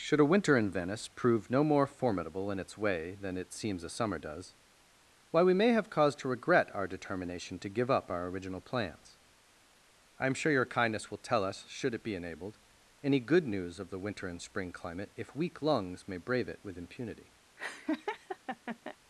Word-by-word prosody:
Should 150 Hz, -, +3 dB
a 150 Hz, -, +10 dB
winter 160 Hz, -4 st, +6 dB
in 105 Hz, -4 st, +2 dB
Venice 95 Hz, +5 st, -4 dB
prove 115 Hz, -3 st, +2 dB
no 135 Hz, +4 st, +6 dB
more 145 Hz, -2 st, +6 dB
formidable 100 Hz, -, -2 dB
in 100 Hz, -, -3 dB
its 90 Hz, -, -8 dB
way 100 Hz, -3 st, -1 dB
than 95 Hz, -2 st, -5 dB
it 90 Hz, -, -8 dB
seems 95 Hz, -7 st, -4 dB
a 85 Hz, -, -8 dB
summer -, -, -1 dB
does, -, -, -11 dB, 0.7 s
why, 165 Hz, +1 st, +6 dB
we 185 Hz, 0 st, +8 dB
may 220 Hz, +6 st, +6 dB
have 215 Hz, -4 st, +2 dB
cause 150 Hz, -4 st, +5 dB
to -, -, -6 dB
regret 130 Hz, +8 st, +4 dB
our 100 Hz, -2 st, -2 dB
determination 90 Hz, -1 st, -7 dB
to 105 Hz, -, -7 dB
give 125 Hz, +6 st, 0 dB
up -, -, +3 dB
our 90 Hz, 0 st, -3 dB
original 95 Hz, 0 st, -7 dB
plans. -, -, -5 dB, 1.0 s
I -, -, -1 dB
am 135 Hz, -, +3 dB
sure 155 Hz, +5 st, +2 dB
your 130 Hz, -4 st, +5 dB
kindness 115 Hz, -5 st, +1 dB
will 105 Hz, -, -8 dB
tell 120 Hz, -5 st, +1 dB
us, 95 Hz, +1 st, -5 dB
should 135 Hz, -4 st, -3 dB
it 110 Hz, -, -6 dB
be 110 Hz, -3 st, -3 dB
enabled, 85 Hz, +3 st, -9 dB, 0.5 s
any 140 Hz, 0 st, +4 dB
good 155 Hz, +9 st, +5 dB
news 95 Hz, -4 st, -5 dB
of 95 Hz, -3 st, -10 dB
the 95 Hz, -, -7 dB
winter 100 Hz, 0 st, -6 dB
and 85 Hz, -1 st, -10 dB
spring 95 Hz, -4 st, -6 dB
climate 90 Hz, +4 st, -9 dB
if -, -, -11 dB
weak 165 Hz, +2 st, -3 dB
lungs 95 Hz, -, 0 dB
may 95 Hz, -2 st, -7 dB
brave 120 Hz, +7 st, -1 dB
it -, -, -11 dB
with 95 Hz, -4 st, -11 dB
impunity."... 85 Hz, -1 st, -11 dB
105 Hz, 195 wpm, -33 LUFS, 90-135 Hz, 1.0 s, a